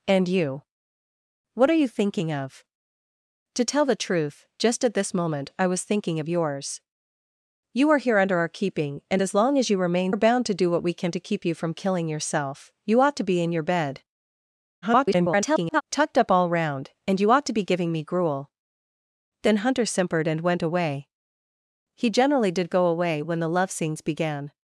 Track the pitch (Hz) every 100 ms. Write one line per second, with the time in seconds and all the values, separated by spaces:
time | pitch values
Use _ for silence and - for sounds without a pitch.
0 | - 190 180 190 147 135 _ _ _ _
1 | _ _ _ _ _ - 277 330 277 -
2 | 202 196 165 147 135 - _ _ _ _
3 | _ _ _ _ _ - 240 285 277 214
4 | - 180 147 - _ _ 214 - 247 202
5 | 196 190 170 147 139 - 185 185 - 208
6 | 180 160 151 175 156 139 - - _ _
7 | _ _ _ _ _ _ _ 226 294 294
8 | 247 208 196 175 170 - 190 - 147 143
9 | _ 190 190 202 247 285 233 196 180 180
10 | 185 196 220 247 226 185 180 170 175 170
11 | 175 175 - 202 175 160 165 160 196 185
12 | 165 151 - 165 139 143 - _ - 233
13 | 277 285 190 175 170 170 156 175 147 -
14 | _ _ _ _ _ _ _ _ 185 240
15 | 220 180 175 196 208 311 165 302 - -
16 | 302 277 220 185 175 170 156 135 - _
17 | - 190 208 262 285 220 180 180 170 160
18 | 151 180 170 139 139 _ _ _ _ _
19 | _ _ _ _ - 214 233 254 214 -
20 | 180 165 160 156 170 175 170 175 160 139
21 | - _ _ _ _ _ _ _ _ _
22 | 240 208 269 285 202 175 170 185 180 165
23 | 175 151 160 170 165 175 185 - 160 156
24 | - 151 160 147 143 _ _